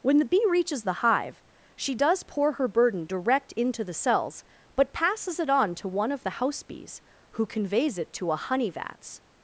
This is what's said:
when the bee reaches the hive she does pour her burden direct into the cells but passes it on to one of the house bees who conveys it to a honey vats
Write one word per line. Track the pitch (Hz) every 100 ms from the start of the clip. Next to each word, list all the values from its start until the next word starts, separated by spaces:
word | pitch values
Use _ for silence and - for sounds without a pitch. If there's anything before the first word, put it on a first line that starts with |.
when | 240 294
the |
bee | 240 370 453
reaches | 359 - 269
the | 196
hive | 175 233 196 92 - _ _ _
she | - -
does | 240 285 370
pour | - - 294
her | 285 254
burden | 220 240 190 160
direct | 190 180 269 -
into | - 247 240 180
the |
cells | 170 262 196 113 - - - _ -
but | 277
passes | - 339 440 - 339
it | 277
on | 269 196 175
to | 190
one | 190 226
of | 277
the | 185
house | - 269 285
bees | - - - - _ - _
who | - 220
conveys | 220 196 202 302 180
it | 156
to | - 170
a | 156
honey | - 262 226
vats | - - - - - _ _